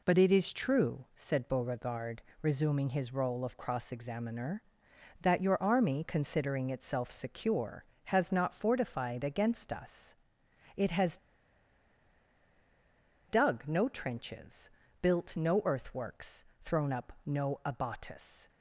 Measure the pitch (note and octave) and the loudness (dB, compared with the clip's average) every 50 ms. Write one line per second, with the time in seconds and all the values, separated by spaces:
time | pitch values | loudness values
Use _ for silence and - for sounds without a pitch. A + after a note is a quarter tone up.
0 | _ - F3 F3+ F#3+ F3+ G3 G3 F3 - - - - - C4+ C4 E3+ A#2 A#2+ B2+ | _ 6 6 8 8 8 8 4 4 2 -6 -4 0 2 4 4 4 2 0 -6
1 | - _ _ - - - D#3 C#3 A#2+ _ C3+ B2+ A#2+ B2 B2 A2+ - B2 A#2+ A#2 | -14 _ _ -18 -4 -2 -2 -2 0 _ 0 0 0 -2 -4 -4 -4 -4 -4 -4
2 | A#2 A#2 A#2 - - - - - - D#3 C#3+ C3 D#3 D3+ C#3+ C#3+ C#3 C3+ B2 C#3+ | -4 -6 -8 -10 -14 -20 -16 -2 0 0 2 2 2 2 2 2 0 0 0 -2
3 | C3 A#2 B2+ C3+ C3 B2+ B2 B2 B2+ B2 - - - - B2 A#2+ - - C3 A#2 | -4 -2 -2 0 0 0 0 -2 -4 -6 -6 -6 -6 -4 -4 -4 -4 -8 -12 -10
4 | A2+ B2 A2+ A#2 A#2 A2+ A2+ A#2 A#2+ C#3 F#3+ A3 _ _ _ _ _ _ - - | -8 -8 -6 -6 -6 -6 -4 -4 -4 -4 -4 -6 _ _ _ _ _ _ -20 -20
5 | - - - - - F#3 F3 - F#3 F#3+ F#3+ - - G3+ A#3 C4 A#3+ D#3+ C3+ D3 | -20 -20 -20 0 2 2 2 4 4 2 2 4 4 2 4 4 4 2 2 -2
6 | E3 - - D#3 C#3+ - - D#3+ C#3 C#3+ C#3 C3+ C3 C3 C3 B2 - - - B2+ | -4 -2 0 0 0 2 0 0 0 0 -2 -2 -2 -2 -4 -6 -6 -4 -2 -2
7 | B2 - - - - B2+ _ - - - G#3+ D3 A#2 G#2 - - - _ _ _ | -2 -4 -8 -10 -10 -10 _ -4 -2 0 0 0 -2 -4 -8 -14 -18 _ _ _
8 | _ - - F#3+ F3 - F#3+ F#3 F3 - - - - G#3+ B3 A#3+ A#3 - - C#3 | _ 2 2 2 4 4 2 2 2 0 -4 -2 2 2 2 2 0 -2 -2 -4
9 | B2+ A#2+ A#2+ B2 C#3+ C#3+ C#3+ - G#3 A3+ A#3 - - - - - - - - - | -4 -2 -2 -2 -4 -2 0 2 2 2 2 -2 -4 -8 -8 -10 -8 -14 -14 -14
10 | - - - _ _ _ _ _ _ _ _ _ _ - - - G3+ F#3+ E3+ F3+ | -14 -16 -18 _ _ _ _ _ _ _ _ _ _ -16 -2 -2 0 0 2 2
11 | F#3+ E3+ - - _ _ _ _ _ _ _ _ _ _ _ _ _ _ _ _ | 2 2 0 -6 _ _ _ _ _ _ _ _ _ _ _ _ _ _ _ _
12 | _ _ _ _ _ _ _ _ _ _ _ _ _ _ _ _ _ _ _ _ | _ _ _ _ _ _ _ _ _ _ _ _ _ _ _ _ _ _ _ _
13 | _ _ _ _ _ _ - A3 C#4 A#3 B2+ A2 - C#3+ D#3 E3+ A3 C4+ - - | _ _ _ _ _ _ 2 4 4 4 2 0 -4 0 2 2 2 2 0 -4
14 | - C#3 A#2+ A#2 - - G2+ - D2 D#2 - - - - - _ _ _ _ _ | -6 -4 -6 -6 -8 -10 -12 -12 -14 -18 -18 -18 -18 -18 -20 _ _ _ _ _
15 | - F3+ F3+ F3 E3+ - - E3 D#3+ D#3+ F3 G#3 - F#3 C#3 B2 - - - C3 | 4 4 4 4 0 -4 -4 0 2 4 4 4 2 2 0 0 -4 -8 -6 -6
16 | A#2+ G#2 - _ - - - - - - _ _ - - E3+ D#3 D3 C#3 C3 A#2+ | -6 -6 -8 _ -14 -14 -14 -16 -18 -20 _ _ -4 0 0 2 2 0 -2 -2
17 | - - - - _ D3 C#3+ C#3+ C#3+ C#3 C#3 - _ D3 B2+ - C3 A#2+ A2 - | -4 -10 -20 -12 _ -4 -2 0 0 -2 -2 -2 _ -6 -4 -4 -6 -6 -6 -8
18 | - - - - - - - - - _ _ _ | -10 -12 -12 -14 -14 -14 -14 -14 -16 _ _ _